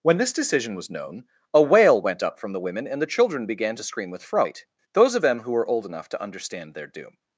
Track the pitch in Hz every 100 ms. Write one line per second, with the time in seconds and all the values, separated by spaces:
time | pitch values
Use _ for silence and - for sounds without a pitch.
0 | 160 175 254 - - 143 117 92 - 80
1 | 71 101 _ _ _ 151 143 202 202 113
2 | 95 90 87 - 104 95 92 95 135 139
3 | 151 - 240 147 107 110 110 113 - -
4 | 95 90 - 208 90 - _ _ _ 190
5 | 254 233 151 120 117 120 - 117 98 82
6 | - - 104 92 - 92 78 76 76 -
7 | 64 _ _